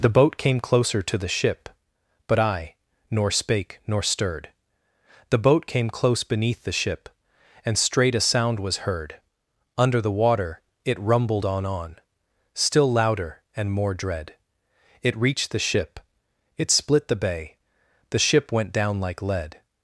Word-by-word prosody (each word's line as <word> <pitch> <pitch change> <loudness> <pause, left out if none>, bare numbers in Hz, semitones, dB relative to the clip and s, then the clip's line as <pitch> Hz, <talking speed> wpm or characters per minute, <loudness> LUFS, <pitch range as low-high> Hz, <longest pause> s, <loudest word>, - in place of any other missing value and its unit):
The 120 -1 +4
boat 140 +4 +6
came 130 -3 +2
closer 120 -3 +2
to - - -2
the - - -6
ship, - - -1 0.6
But 115 - +2
I 100 -7 -1 0.4
nor 105 -2 +1
spake 100 -1 -1
nor 105 -2 -1
stirred; - - -1 0.8
The - - +4
boat 145 +8 +4
came 115 -3 -1
close 120 0 +1
beneath 115 -1 -2
the - - -5
ship, - - -2 0.6
And 115 -2 -2
straight 130 +2 +4
a 115 - +1
sound 115 0 +3
was 95 -1 -3
heard. 85 -6 -5 0.6
Under 125 -1 +3
the 110 -1 -1
water 100 -5 +1 0.2
it - - 0
rumbled 110 +1 +1
on 95 0 -2
on, 85 -4 -7 0.6
Still 145 -3 +4
louder 110 -8 0
and 100 -2 -4
more 100 -1 -1
dread: 85 -4 -7 0.7
It 125 -2 0
reached 130 +4 +1
the - - -3
ship, - - -1 0.6
it - - +1
split 150 +1 +4
the 105 - -1
bay; 85 -6 -5 0.5
The - - +1
ship 150 -6 +4
went 110 -5 -1
down 105 -2 -1
like 90 0 -6
lead. 95 -5 -5
110 Hz, 155 wpm, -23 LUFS, 95-120 Hz, 0.8 s, boat